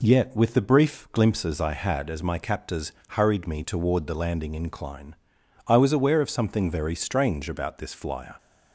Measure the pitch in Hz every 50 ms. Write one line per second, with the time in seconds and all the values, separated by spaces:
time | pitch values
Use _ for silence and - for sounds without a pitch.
0 | - 107 127 131 123 127 - 107 113 113 - - 98 - 127 143 156 147 - -
1 | - - - 110 110 113 107 - - 85 78 76 82 76 73 71 - 98 80 71
2 | 73 76 80 78 80 90 85 82 - - 107 - _ - 90 80 76 - _ _
3 | _ _ - - 107 107 107 98 - 85 78 76 78 - - 85 85 87 90 87
4 | 76 76 80 78 85 85 85 85 78 76 78 78 85 82 - - - 69 71 69
5 | 71 73 80 _ _ _ _ _ _ _ _ _ _ - 117 123 135 139 151 139
6 | 131 139 156 160 143 - - - 113 98 - 110 95 85 80 82 78 80 85 -
7 | - - - 131 143 123 82 73 71 82 76 71 69 76 - - 78 - - -
8 | - 76 67 65 64 64 - - _ _ _ _ _ _